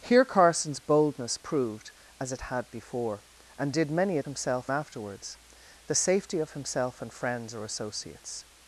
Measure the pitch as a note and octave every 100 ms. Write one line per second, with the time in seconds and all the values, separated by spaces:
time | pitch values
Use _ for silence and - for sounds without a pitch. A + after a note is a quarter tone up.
0 | - A#3+ C4 G3+ E3+ E3 D#3 C#3 - D3+
1 | D3+ C#3+ A#2 - - D3+ A#2+ G#2+ - -
2 | - - C3 C3 - B2+ A#2 A#2 - B2
3 | A#2 G2+ - - - - C#3+ C#3 D3+ D#3+
4 | G3+ D#3 C#3 C3 D3 B2+ B2 C#3 D3 B2+
5 | G#2 F#2+ - - - - - - - D#3
6 | - F#3+ - E3+ D#3 C#3+ C3 C#3+ B2+ -
7 | A#2 - B2+ A#2+ A2+ A#2 G#2+ - G#2+ -
8 | - - - - - -